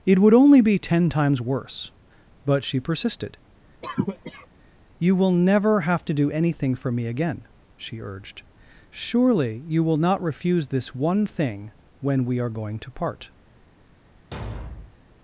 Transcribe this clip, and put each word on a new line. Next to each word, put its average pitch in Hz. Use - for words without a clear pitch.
"It 190
would 208
only 269
be 208
ten 170
times 143
worse." 120
But 139
she -
persisted." 160
You 185
will 185
never 196
have 170
to 165
do 143
anything 156
for 127
me 120
again," 127
she -
urged." 101
Surely 196
you 160
will 160
not 180
refuse 175
this 131
one 175
thing 107
when 131
we 123
are 120
going 110
to -
part. -